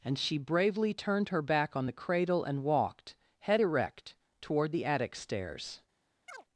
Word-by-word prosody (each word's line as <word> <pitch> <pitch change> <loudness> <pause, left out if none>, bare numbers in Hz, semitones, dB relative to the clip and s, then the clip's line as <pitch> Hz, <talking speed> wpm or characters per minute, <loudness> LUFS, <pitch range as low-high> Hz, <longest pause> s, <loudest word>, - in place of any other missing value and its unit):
And 135 +3 -2
she 155 +3 +1
bravely 195 +9 +2
turned 205 0 -1
her 175 -4 0
back 150 0 +1
on 135 -1 -1
the 125 - -3
cradle 180 +1 +1
and 140 0 -3
walked, 150 -1 0 0.2
head 215 +2 +3
erect, 185 -9 0 0.2
toward 155 +1 -1
the 170 - -2
attic 140 -7 0
stairs. - - -7
155 Hz, 155 wpm, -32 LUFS, 145-190 Hz, 0.2 s, head